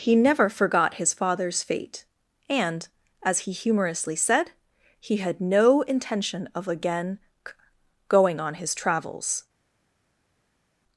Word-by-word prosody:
He 230 -1 +4
never 235 -3 +5
forgot 200 -3 +2
his 170 -2 +2
father's 180 -2 -1
fate, - - -7 0.4
and, 170 -11 -1 0.3
as 185 0 +1
he 195 - -7
humorously 185 -5 -1
said, 230 - +3 0.5
he 215 - -2
had 180 -4 -4
no 210 +9 +5
intention 220 -8 -3
of 175 +2 -7
again 175 +3 -4 0.9
going 190 -5 +5
on 155 -1 -5
his 155 -1 -3
travels. 165 -3 -2
190 Hz, 115 wpm, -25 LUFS, 170-225 Hz, 0.9 s, never